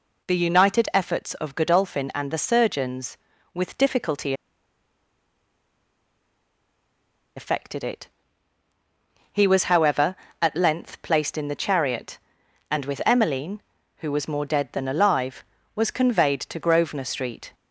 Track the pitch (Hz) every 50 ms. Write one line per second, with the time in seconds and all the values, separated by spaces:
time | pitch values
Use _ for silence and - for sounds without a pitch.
0 | _ _ _ _ _ - 180 175 175 170 170 180 190 202 - 233 220 - - 190
1 | 175 - 170 - _ - - - - 143 135 - 160 170 170 185 196 - - 143
2 | 135 139 - 147 143 139 151 156 - - 233 240 240 - - 147 131 127 127 131
3 | 127 - - _ _ _ _ _ _ _ _ 175 185 - - - 269 277 - 247
4 | - - 147 - - 143 135 - _ _ _ _ _ _ _ _ _ _ _ _
5 | _ _ _ _ _ _ _ _ _ _ _ _ _ _ _ _ _ _ _ _
6 | _ _ _ _ _ _ _ _ _ _ _ _ _ _ _ _ _ _ _ _
7 | _ _ _ _ _ _ _ 135 - - - - _ - - 139 - 123 - _
8 | - _ _ _ _ _ _ _ _ _ _ _ _ _ _ _ _ _ _ _
9 | _ _ _ _ _ _ _ - 202 190 190 185 - - 180 170 160 151 147 -
10 | 143 175 185 - - - _ _ - 160 - 175 185 165 156 170 - - - _
11 | - - 165 156 147 - - 156 147 143 147 - - - 196 175 151 131 123 -
12 | - - - - _ _ _ _ _ _ _ _ _ _ 151 151 131 139 139 -
13 | - 214 247 247 220 165 139 131 143 175 202 208 _ _ _ _ _ _ _ _
14 | - 151 143 147 - - 147 147 147 139 156 143 143 - - 143 135 131 135 160
15 | 202 208 165 135 127 131 - - - _ _ _ _ _ _ 208 220 - - -
16 | 254 247 220 185 156 143 143 135 - _ - 160 143 165 165 170 170 151 - 143
17 | 131 - - - 135 123 113 - - - _ _ _ _